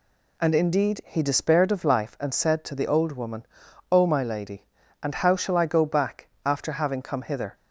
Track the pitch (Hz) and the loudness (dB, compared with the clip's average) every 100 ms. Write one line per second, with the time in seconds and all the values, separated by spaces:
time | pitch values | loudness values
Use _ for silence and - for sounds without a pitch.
0 | _ _ _ _ 165 160 175 185 208 208 | _ _ _ _ 2 2 2 2 0 -2
1 | - 165 139 131 - 165 185 196 156 120 | -4 -2 0 0 2 4 4 0 2 0
2 | 107 - 143 - 160 156 - 131 135 151 | 0 -8 -6 -2 0 -2 -4 -4 0 0
3 | 160 131 117 113 - _ - - _ 180 | 0 -4 -8 -8 -12 _ -20 -20 _ 2
4 | 180 147 120 107 104 101 _ _ _ _ | 4 0 0 -4 -6 -12 _ _ _ _
5 | 147 - 180 185 - 180 165 165 156 151 | -8 0 0 2 0 0 2 2 2 0
6 | 127 - _ _ 139 143 - 139 147 131 | -2 -6 _ _ -2 -2 -4 -4 -4 -4
7 | - 131 131 135 101 - _ | -6 -8 -6 -4 -6 -8 _